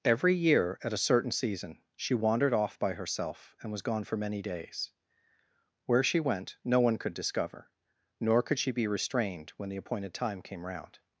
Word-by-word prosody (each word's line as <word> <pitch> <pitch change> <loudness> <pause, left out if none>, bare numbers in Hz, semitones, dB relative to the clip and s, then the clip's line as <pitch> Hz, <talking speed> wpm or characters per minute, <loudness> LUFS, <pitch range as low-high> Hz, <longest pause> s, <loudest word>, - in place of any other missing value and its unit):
Every 130 +11 +5
year 160 - +4
at 120 - -2
a 105 - 0
certain 125 -3 +4
season, 105 -8 -2 0.2
she 125 - 0
wandered 115 +4 +3
off 105 -1 0
by - - +1
herself - - -5
and 110 - -7
was 105 -3 -5
gone 110 -2 -1
for 110 - -3
many 105 -1 -3
days; 85 -4 -6 0.9
where 120 +1 +5
she 150 +6 +4
went 105 - -2
no 125 0 +4
one 120 -2 +4
could - - -4
discover, - - -3 0.5
nor 115 +1 +5
could 145 +3 -1
she 130 - +1
be 120 -3 0
restrained 100 - -1
when 100 -1 -6
the 100 - -6
appointed 100 -2 -6
time 105 -6 -3
came 90 -2 -10
round. 90 -4 -9
110 Hz, 190 wpm, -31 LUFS, 100-125 Hz, 0.9 s, Every